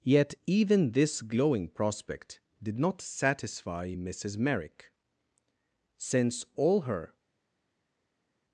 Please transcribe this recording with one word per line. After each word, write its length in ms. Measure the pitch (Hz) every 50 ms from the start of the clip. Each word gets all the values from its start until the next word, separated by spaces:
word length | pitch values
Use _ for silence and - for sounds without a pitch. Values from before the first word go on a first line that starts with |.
| _
Yet 300 | 127 139 143 143 143 - _ _
even 460 | - 180 214 220 190 208 196 170 120 104
this 280 | 127 151 147 - -
glowing 460 | 117 107 113 117 135 156 139 104 87
prospect 720 | 82 _ - 107 107 104 - - - 76 69 - - - - _ _ _ _
did 180 | 101 110 104 120
not 220 | 147 185 185 -
satisfy 920 | - - - - 143 135 139 - - 107 - - - 98 87 85 90 92 92
Missus 420 | 92 90 92 90 - - 104 101
Merrick. 540 | 104 117 143 135 98 78 73 _ - - - _ _ _ _ _ _ _ _ _ _ _ _ _ _ _ _ _ _ _ _ _
Since 480 | _ - - - 127 123 120 117 - - _ _
all 260 | - 139 165 196 208
her 320 | 143 123 104 85 80 - _ _ _ _ _ _ _ _ _ _ _ _ _ _ _ _ _ _ _ _ _ _ _ _ _ _ _ _